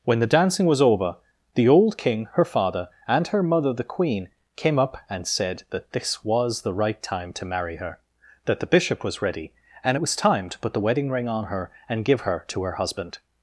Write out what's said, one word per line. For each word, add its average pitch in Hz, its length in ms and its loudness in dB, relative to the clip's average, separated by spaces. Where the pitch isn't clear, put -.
When 117 160 2
the 117 80 2
dancing 180 380 4
was 143 160 4
over, 95 360 4
the 120 160 6
old 202 260 6
king, 110 380 -2
her 175 120 2
father, 92 440 -2
and 147 200 0
her 202 160 0
mother 165 280 0
the 123 120 -4
queen, 113 460 -4
came 151 240 0
up 131 180 0
and 90 200 -8
said 92 420 -4
that - 220 -8
this - 340 -6
was 117 380 0
the 101 100 -4
right 107 280 -2
time 90 320 -8
to - 120 -10
marry 90 300 -6
her, 82 240 -10
that - 160 0
the - 120 0
bishop - 300 2
was 101 180 -6
ready, 82 320 -6
and 131 120 0
it 135 80 0
was 127 140 -2
time 113 360 0
to - 80 -12
put 113 140 -6
the 110 80 0
wedding 131 300 0
ring 123 160 -2
on 110 200 -4
her 95 260 -6
and 113 160 -4
give 131 160 2
her 87 260 -4
to 95 160 -6
her 92 140 -4
husband. 90 420 -6